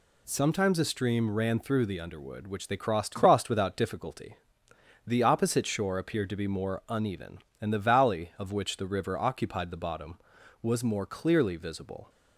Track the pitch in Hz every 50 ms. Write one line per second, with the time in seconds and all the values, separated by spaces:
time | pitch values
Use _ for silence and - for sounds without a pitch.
0 | _ _ _ _ _ - - - 139 156 160 - 190 196 190 165 147 - - -
1 | 131 120 117 117 117 110 101 110 113 113 117 117 - - 139 131 120 98 98 85
2 | 82 87 82 78 69 67 64 64 - 95 95 95 - - 101 - - - 110 107
3 | 107 - - - - 190 156 123 - - 120 104 98 92 - - 117 - - 87
4 | - 78 - - - - - _ _ _ _ _ _ _ - _ _ - - _
5 | _ 107 117 123 117 117 151 - 196 180 - 135 110 - - - 107 95 92 92
6 | 92 - - 110 101 92 104 98 101 98 98 92 95 95 95 - _ - 117 107
7 | 107 104 90 76 58 50 50 - _ _ _ _ 110 107 110 104 98 120 120 131
8 | 135 120 98 80 87 - - - 101 95 104 101 95 - - - 98 92 101 98
9 | 87 98 95 69 95 123 - - 117 - - 95 87 87 90 85 90 85 80 80
10 | 78 78 82 - _ _ _ - - - - _ - 113 117 120 123 117 107 101
11 | 95 - - - - 160 170 165 127 98 87 80 85 82 82 - 76 - - -
12 | - - _ _ _ _ _